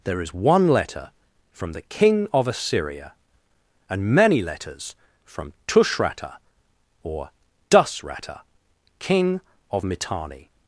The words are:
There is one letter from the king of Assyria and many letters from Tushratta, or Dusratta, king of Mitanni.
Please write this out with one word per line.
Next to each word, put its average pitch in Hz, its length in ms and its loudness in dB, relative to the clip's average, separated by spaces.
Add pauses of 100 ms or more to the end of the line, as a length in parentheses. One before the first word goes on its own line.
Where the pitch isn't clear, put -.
There 90 180 -2
is 80 120 -8
one 160 340 4
letter 95 440 0 (400)
from 85 220 -8
the 78 80 -10
king 214 520 2
of 131 140 2
Assyria 73 640 -4 (760)
and 95 140 -2
many 147 380 4
letters 76 540 -10 (280)
from 73 300 -12 (140)
Tushratta, - 680 0 (720)
or 78 260 -10 (400)
Dusratta, - 720 0 (600)
king 185 420 0 (300)
of 98 140 -2
Mitanni. 82 680 -6 (160)